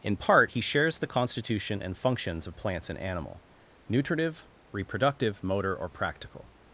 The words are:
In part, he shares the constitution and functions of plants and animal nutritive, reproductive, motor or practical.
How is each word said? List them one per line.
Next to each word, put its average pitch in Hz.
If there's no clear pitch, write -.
In 104
part, 147
he 120
shares 151
the -
constitution 117
and 92
functions 95
of 85
plants 92
and 85
animal 90
nutritive, 160
reproductive, 107
motor 95
or 90
practical. -